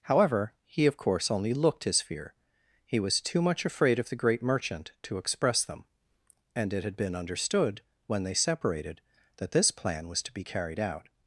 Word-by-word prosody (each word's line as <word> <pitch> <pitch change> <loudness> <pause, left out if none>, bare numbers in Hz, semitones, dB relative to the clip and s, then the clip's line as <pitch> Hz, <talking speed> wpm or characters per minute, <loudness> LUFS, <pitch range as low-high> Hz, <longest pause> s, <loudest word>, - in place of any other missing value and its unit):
However, 105 +3 +3
he 155 - +1
of 145 -1 +4
course 90 -3 +1
only 110 +1 0
looked 150 +3 +2
his - - +4
fear. - - -11 0.5
He 115 - 0
was 95 -2 +2
too 175 - 0
much 175 0 +1
afraid 125 -8 +3
of 120 - -4
the - - -5
great 120 -1 +2
merchant 125 -11 -2
to - - -6
express - - +2
them, - - -13 0.7
and 105 -5 -2
it 100 - -2
had 105 -3 -6
been 100 -4 -3
understood, 100 - 0 0.3
when 105 -4 -2
they 95 0 -5
separated, 95 - 0 0.4
that - - -8
this - - +6
plan 80 +2 -6
was 85 - -1
to - - -9
be 95 - -9
carried 85 -1 -6
out. 100 -8 -4
105 Hz, 190 wpm, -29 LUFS, 95-130 Hz, 0.7 s, this